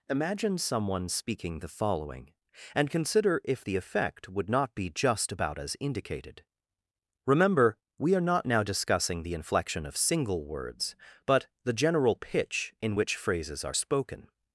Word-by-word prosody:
Imagine 185 +8 0
someone 100 - -1
speaking 90 -2 -3
the - - -10
following, 75 -9 -4 0.4
and 145 0 +3
consider 180 +5 +3
if 135 - -2
the 100 -1 -2
effect 95 0 -2
would 100 +3 -4
not 135 +2 +2
be 95 -4 -5
just - - +1
about - - -3
as 70 0 -5
indicated. 140 0 -7 0.8
Remember, 135 - +6 0.2
we 170 +8 +4
are 185 - +2
not 175 -2 +2
now 115 -4 +3
discussing 90 -3 +1
the 85 +1 -6
inflection 75 -1 -2
of 70 - -12
single 130 - +2
words, 75 +1 -5 0.3
but 135 -1 +4 0.2
the 125 -1 0
general 155 +2 +4
pitch - - -2
in 110 -2 -1
which 105 - +1
phrases 80 -4 -3
are - - -6
spoken. 140 -3 -1
115 Hz, 155 wpm, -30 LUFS, 90-145 Hz, 0.8 s, Remember